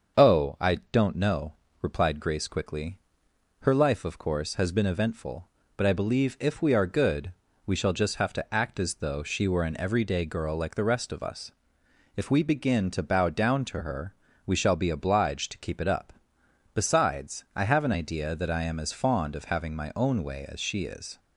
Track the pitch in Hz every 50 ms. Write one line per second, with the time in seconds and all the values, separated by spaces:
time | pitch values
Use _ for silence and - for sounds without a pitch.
0 | _ _ _ - 139 123 90 78 71 69 73 _ - 92 87 76 - _ - 117
1 | 107 98 - 85 95 104 92 71 76 80 - _ _ _ _ _ - 76 - -
2 | 90 80 76 76 - 85 78 78 - - - - - - - 76 78 87 95 _
3 | _ _ _ _ _ _ _ _ _ _ _ _ - 135 135 135 147 143 120 -
4 | - 85 - - - - 76 76 76 - - - 95 87 87 107 101 95 87 -
5 | 107 113 113 - - 71 64 78 90 _ _ _ _ _ _ - 98 98 95 90
6 | 101 107 123 131 135 127 - _ - 151 - - 170 151 127 107 95 87 - 147
7 | 139 101 76 73 71 90 - _ _ _ _ _ _ - 95 - - 98 87 -
8 | 104 101 - - 104 - - - - _ - 110 120 - _ - 92 82 - _
9 | - 76 69 73 73 - - - 104 95 90 87 82 80 78 - 92 95 113 120
10 | 110 - 95 87 85 78 - 87 78 78 78 80 80 82 - - 104 110 123 120
11 | - - 90 - - - - - - - _ _ _ _ _ _ _ _ _ _
12 | _ _ _ - 98 - 135 147 165 151 151 127 - 135 127 113 95 92 - -
13 | 85 - 95 92 90 87 78 - 107 117 131 139 127 - - 87 82 78 67 67
14 | 82 101 _ _ _ _ _ _ _ - 95 - - 104 92 80 92 85 80 73
15 | - 92 101 107 95 76 71 - - - - _ - - 87 - 82 92 87 -
16 | - - - _ _ _ _ _ _ _ _ _ _ _ _ 110 - - - 160
17 | 156 90 71 69 69 - - - - _ _ - 101 101 139 156 151 135 101 85
18 | 80 - 82 78 73 78 82 78 87 82 82 82 82 82 82 80 78 - - -
19 | - 131 127 98 78 78 73 76 - - 87 82 80 80 78 78 76 76 - -
20 | 123 139 131 107 73 69 67 69 69 - - - - - - 101 87 65 - -
21 | - - - _ _ _ _